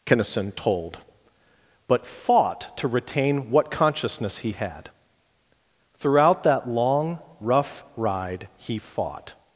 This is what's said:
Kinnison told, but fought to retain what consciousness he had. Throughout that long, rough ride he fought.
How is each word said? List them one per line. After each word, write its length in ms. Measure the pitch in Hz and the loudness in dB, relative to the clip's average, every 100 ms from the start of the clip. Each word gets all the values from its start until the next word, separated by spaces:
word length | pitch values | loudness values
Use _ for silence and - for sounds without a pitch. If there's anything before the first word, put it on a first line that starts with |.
Kinnison 460 | - 120 104 113 98 | 4 2 4 -2 -4
told, 480 | - 113 92 82 - - _ _ _ _ _ _ _ - | -2 -2 -2 -4 -14 -20 _ _ _ _ _ _ _ -2
but 180 | 123 | -2
fought 720 | - - - 240 98 87 - - | -2 -8 2 4 4 -4 -12 -6
to 100 | 139 | -2
retain 640 | 120 - 147 135 143 113 | -2 -2 -2 0 0 2
what 200 | 139 - | 2 2
consciousness 680 | - 156 - - - 104 - | 0 0 2 -6 -4 -6 -4
he 140 | 113 | -6
had. 360 | 98 92 78 - _ _ _ _ _ _ _ _ _ _ _ | -6 -8 -10 -20 _ _ _ _ _ _ _ _ _ _ _
Throughout 460 | 143 143 156 185 | 2 6 6 4
that 240 | 165 135 123 | 2 2 0
long, 520 | 117 120 143 160 170 - - | 0 2 2 0 -6 -12 -10
rough 440 | 107 131 139 - - | 2 2 0 -12 -16
ride 520 | - 110 95 92 92 92 _ | -4 -2 -2 -4 -8 -12 _
he 200 | - 110 | -8 -8
fought. 560 | - - 82 - - - _ | -6 -6 -6 -8 -16 -20 _